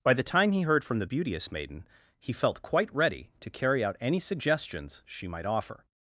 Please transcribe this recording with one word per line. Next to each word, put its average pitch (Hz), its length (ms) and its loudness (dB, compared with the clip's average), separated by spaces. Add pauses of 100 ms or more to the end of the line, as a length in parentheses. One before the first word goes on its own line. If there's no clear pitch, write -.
By 127 120 6
the 123 80 0
time 196 280 4
he 190 120 2
heard 156 200 4
from 117 140 -2
the 101 80 0
Beauteous 123 480 -2
Maiden, 76 340 -8 (320)
he - 140 -8
felt - 320 0
quite 196 320 0
ready 135 360 0 (100)
to - 80 -10
carry 131 340 2
out 101 160 0
any 156 220 2
suggestions 139 840 -2
she - 220 -12
might 85 180 -8
offer. 110 380 -2 (200)